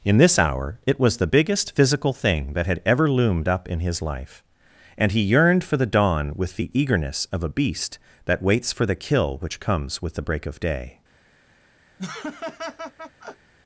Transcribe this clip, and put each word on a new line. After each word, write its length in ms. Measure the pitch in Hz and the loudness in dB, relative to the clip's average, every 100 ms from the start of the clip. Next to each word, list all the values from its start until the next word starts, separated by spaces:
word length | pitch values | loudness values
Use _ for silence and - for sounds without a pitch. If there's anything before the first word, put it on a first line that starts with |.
In 140 | 101 104 | 4 6
this 220 | 175 - | 6 6
hour 400 | 80 65 69 - - | 2 0 -6 -4 -2
it 120 | 135 | 2
was 180 | 123 - | 2 2
the 100 | |
biggest 520 | 87 135 160 202 - | 2 4 2 -2 -2
physical 380 | - 135 143 143 | 2 2 4 -2
thing 400 | 127 110 80 67 | 0 0 0 -2
that 140 | 80 87 | -4 -2
had 140 | 87 | 0
ever 260 | 98 123 156 | 0 2 2
loomed 380 | 127 117 87 80 | 2 2 2 0
up 180 | 90 - | -2 -2
in 120 | 85 | -4
his 240 | 87 85 | -2 -4
life, 420 | 80 67 64 - _ _ _ _ - | -6 -8 -10 -18 _ _ _ _ -20
and 160 | - 107 | -4 0
he 100 | 107 | 0
yearned 440 | 98 127 170 180 | 2 4 6 4
for 140 | - 139 | 0 -2
the 80 | 120 | 2
dawn 460 | 107 101 78 73 76 | 2 2 2 -2 -4
with 200 | 90 - | -6 -4
the 120 | - | -2
eagerness 520 | 123 143 101 71 - - | -2 0 0 0 -6 -6
of 100 | 90 | -4
a 60 | 80 | -4
beast 520 | 135 143 - - - _ _ | -2 -2 -4 -10 -14 _ _
that 180 | - 90 | -2 0
waits 300 | 92 113 - | 2 2 0
for 140 | - 107 | -2 -2
the 100 | 90 | -2
kill 400 | - 139 76 69 | 0 0 0 -4
which 240 | 82 - | -8 -6
comes 420 | - 90 69 - | -2 -2 -2 -8
with 120 | 85 | -8
the 80 | - | -6
break 240 | 76 78 - | -6 -6 -6
of 120 | 73 | -6
day. 400 | 87 69 62 - _ _ _ _ _ _ _ _ _ _ 185 453 302 - 330 - 330 - 320 - 320 _ - - _ _ | -6 -4 -8 -18 _ _ _ _ _ _ _ _ _ _ -12 -10 -12 -10 -12 -10 -12 -12 -16 -14 -20 _ -20 -20 _ _